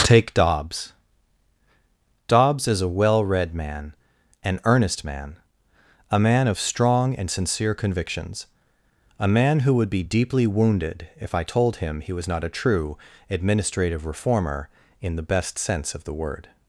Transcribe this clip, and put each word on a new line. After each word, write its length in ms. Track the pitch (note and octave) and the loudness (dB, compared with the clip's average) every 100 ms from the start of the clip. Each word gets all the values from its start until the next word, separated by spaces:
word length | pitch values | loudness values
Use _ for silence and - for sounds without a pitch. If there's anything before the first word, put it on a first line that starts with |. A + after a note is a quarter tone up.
Take 300 | - A#2 A2 | 8 6 6
Dobbs. 580 | - E2+ D#2 D#2 - - _ _ _ _ _ _ _ _ _ _ _ _ _ - | 2 2 2 -4 -12 -14 _ _ _ _ _ _ _ _ _ _ _ _ _ 2
Dobbs 400 | A#2 C3+ C#3+ A#2+ | 4 6 2 0
is 140 | G2 | 0
a 60 | F#2 | 0
well 360 | F2+ G#2+ A2 | 2 4 4
read 300 | G2 F#2+ E2+ | 2 0 0
man, 420 | E2 D2+ D2+ D2+ - _ _ _ _ | -4 -6 -8 -12 -16 _ _ _ _
an 160 | G2+ F#2 | -4 -2
earnest 400 | A2+ B2+ F#2+ - | 2 4 2 -2
man, 320 | D#2 C#2+ C#2+ E2 _ _ _ _ _ _ _ | -8 -10 -12 -16 _ _ _ _ _ _ _
a 100 | G#2 | 2
man 280 | A2 B2 B2+ | 4 4 2
of 120 | F#2+ | 0
strong 560 | - - A#2+ B2 B2+ | -4 0 2 2 0
and 160 | B2 F#2 | -4 -6
sincere 420 | - F2+ - G#2+ | -4 -4 -2 -2
convictions, 720 | G#2 G#2 F2+ E2 - F2 F#2+ - _ _ _ _ _ _ _ | -2 -2 -2 -4 -8 -10 -12 -16 _ _ _ _ _ _ _
a 80 | G2+ | 2
man 340 | G#2+ C3+ D#3 | 4 4 4
who 120 | C3 | 2
would 160 | B2 G#2+ | 2 2
be 140 | F#2+ | -2
deeply 460 | E2+ D3 - C3 A#2 | 0 0 2 2 2
wounded 600 | G2+ A2+ G2 D#2+ E2+ E2 - | 4 2 2 -2 -8 -16 -14
if 160 | - F2 | -6 -4
i 80 | |
told 340 | E2 A#2+ A#2+ - | -2 0 0 0
him 240 | E2 D2+ | -6 -6
he 120 | D2+ | -6
was 140 | F2 F2 | -6 -4
not 160 | E2+ | -4
a 60 | E2 | -4
true 480 | - C3 F#2+ D2+ C#2+ - - _ | -2 0 0 -2 -10 -20 -20 _
Administrative 760 | F#2 F#2+ G#2 F#2+ - F2 E2 D#2 | -4 0 0 -2 -2 -2 -2 -6
Reformer 600 | D2+ B2 A#2 E2 C#2+ - _ _ _ | -6 -2 0 0 -4 -8 _ _ _
in 160 | F#2 D#2+ | -6 -6
the 60 | |
best 360 | D#2+ F#2+ - - | -2 -2 -2 -8
sense 360 | - E2+ C#2 | -4 -4 -4
of 120 | - - | -10 -10
the 80 | |
word. 360 | D#2 D#2 C2 - _ | -8 -6 -8 -14 _